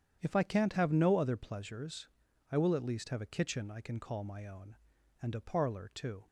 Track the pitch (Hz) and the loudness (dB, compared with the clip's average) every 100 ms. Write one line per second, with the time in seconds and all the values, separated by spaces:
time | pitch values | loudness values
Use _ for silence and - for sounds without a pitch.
0 | _ _ 160 196 185 208 214 185 170 156 | _ _ 0 2 2 4 4 4 4 6
1 | 170 196 127 120 - 104 98 110 156 - | 6 6 4 0 -4 -10 -8 -10 -10 -10
2 | - _ _ _ _ 143 175 156 123 113 | -16 _ _ _ _ 2 4 2 0 -4
3 | - 117 107 - 175 127 104 107 - 117 | -4 -6 -4 -2 -2 -2 -6 -8 -6 -6
4 | - 110 101 101 104 95 98 110 _ _ | -4 -6 -6 -8 -10 -12 -16 -20 _ _
5 | _ _ 120 110 - 175 139 101 98 - | _ _ -6 -6 -2 0 0 0 -10 -8
6 | 127 98 - | -8 -8 -12